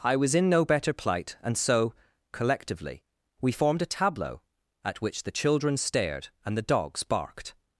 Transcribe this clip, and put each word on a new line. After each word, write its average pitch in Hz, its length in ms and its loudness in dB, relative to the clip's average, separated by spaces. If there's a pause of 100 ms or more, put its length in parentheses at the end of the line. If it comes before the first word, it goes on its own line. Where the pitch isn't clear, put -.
I 127 120 4
was 135 180 2
in 180 160 4
no 165 160 6
better 151 300 2
plight - 500 -4
and 117 140 -2
so, 117 360 2 (380)
collectively, 85 720 -4 (380)
we 131 100 2
formed 151 300 2
a 190 300 0
tableau 76 320 -6 (420)
at - 160 -6
which 107 220 -4
the 98 100 -8
children 147 460 0
stared 80 500 -2 (160)
and 107 140 -2
the 110 100 -6
dogs 87 340 0
barked. - 520 -6 (260)